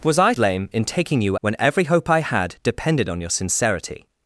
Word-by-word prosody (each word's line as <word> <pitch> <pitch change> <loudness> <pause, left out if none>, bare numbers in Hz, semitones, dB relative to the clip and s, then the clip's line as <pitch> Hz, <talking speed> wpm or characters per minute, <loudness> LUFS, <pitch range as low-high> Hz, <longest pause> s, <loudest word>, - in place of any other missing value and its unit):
Was 160 0 +2
I 185 +6 +6
blame 95 - 0
in 115 -1 -1
taking 155 -2 -1
you 100 -1 0
when 105 0 -1
every 145 +7 +3
hope 170 0 +1
I 160 0 +4
had 105 - -2
depended 155 +6 0
on 85 0 -6
your 85 - -9
sincerity? 95 0 -1
120 Hz, 210 wpm, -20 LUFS, 95-160 Hz, -, I